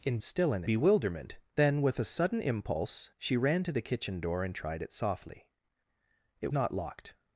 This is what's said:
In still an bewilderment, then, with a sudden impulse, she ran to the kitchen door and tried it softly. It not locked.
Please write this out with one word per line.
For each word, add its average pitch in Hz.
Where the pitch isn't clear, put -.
In 123
still 175
an 92
bewilderment, 110
then, 147
with 139
a 117
sudden 185
impulse, 101
she -
ran 147
to 175
the 139
kitchen 98
door 85
and 92
tried 80
it -
softly. -
It -
not 139
locked. -